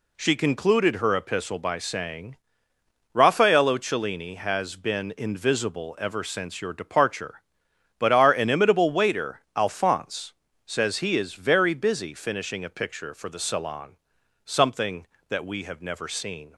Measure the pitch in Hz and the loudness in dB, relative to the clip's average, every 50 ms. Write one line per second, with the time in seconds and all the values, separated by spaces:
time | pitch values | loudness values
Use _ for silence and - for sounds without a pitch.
0 | _ _ _ - - 165 156 143 160 147 131 - - 190 220 226 190 175 113 92 | _ _ _ -2 0 0 2 2 2 0 0 2 2 2 4 4 4 2 2 2
1 | 117 110 98 92 - - 110 92 - - 98 87 80 90 87 85 - - - 95 | 2 2 2 0 0 -2 -4 -4 -2 -4 -8 -4 -4 -4 -4 -4 -6 -6 -6 -6
2 | 87 85 80 82 90 120 131 _ _ _ _ _ _ _ _ _ _ _ _ _ | -6 -6 -8 -12 -14 -16 -18 _ _ _ _ _ _ _ _ _ _ _ _ _
3 | _ _ _ 117 135 170 180 - 220 208 170 147 139 139 127 123 - - 143 120 | _ _ _ 8 8 8 8 6 4 6 6 6 6 4 2 0 -2 -4 -4 -2
4 | 110 104 95 85 85 90 92 90 98 101 98 98 95 90 90 98 90 113 107 101 | -2 -4 -4 -6 -8 -10 -12 -8 -4 -2 -2 -2 -2 -6 -10 -6 -4 -2 -2 -2
5 | 98 98 110 - 123 107 104 92 104 131 135 117 120 104 82 87 82 80 82 - | -2 -6 -8 -6 -6 -6 -6 0 2 2 2 2 -2 -4 -6 -6 -10 -10 -8 -6
6 | 104 101 107 107 92 - - 101 92 87 - - 95 90 85 - - _ - 151 | -6 -4 -4 -6 -8 -6 -8 -8 -8 -8 -10 -8 -8 -8 -8 -10 -12 _ 2 4
7 | 143 131 - - 80 73 - - _ _ _ _ _ _ _ _ _ _ _ _ | 4 4 2 -8 -12 -14 -14 -20 _ _ _ _ _ _ _ _ _ _ _ _
8 | 117 113 123 123 135 139 - 123 113 113 135 165 208 208 202 180 180 156 147 180 | 2 4 6 8 8 6 6 4 2 0 2 4 4 4 6 4 4 2 2 2
9 | 214 214 143 95 78 69 65 - _ _ _ 110 107 98 - - - 185 135 82 | 0 0 0 -2 -6 -8 -10 -14 _ _ _ 0 0 0 0 0 2 2 2 0
10 | 82 _ - - - - _ _ _ _ _ _ _ - - 123 113 107 98 - | -2 _ -12 -12 -12 -14 _ _ _ _ _ _ _ -6 -2 0 0 0 0 -2
11 | 175 202 190 120 98 87 - 95 92 127 160 190 185 175 165 135 196 220 220 143 | -2 0 0 0 -2 -4 -8 -6 0 2 4 4 4 0 -2 -2 -2 -2 -2 -2
12 | 98 78 73 - - 117 104 98 92 - 107 95 90 85 _ - 110 92 - - | -6 -10 -12 -8 -6 -6 -4 -4 -6 -6 -8 -8 -8 -10 _ -6 -8 -8 -8 -12
13 | - 76 73 - - 92 82 85 - - - 87 82 80 76 76 73 69 _ _ | -12 -12 -12 -12 -12 -12 -10 -8 -6 -4 -4 -4 -4 -6 -8 -10 -14 -16 _ _
14 | _ _ _ _ _ _ _ _ _ - - - 139 131 - - 110 101 92 85 | _ _ _ _ _ _ _ _ _ -6 2 2 2 2 2 -4 -4 -4 -6 -10
15 | 85 _ _ _ _ _ 107 90 87 92 104 101 87 90 87 78 90 87 87 82 | -14 _ _ _ _ _ -6 -6 -4 -6 -8 -8 -8 -10 -12 -10 -8 -10 -8 -8
16 | 82 78 - - - 101 90 78 76 76 78 | -8 -10 -8 -8 -8 -8 -10 -12 -14 -18 _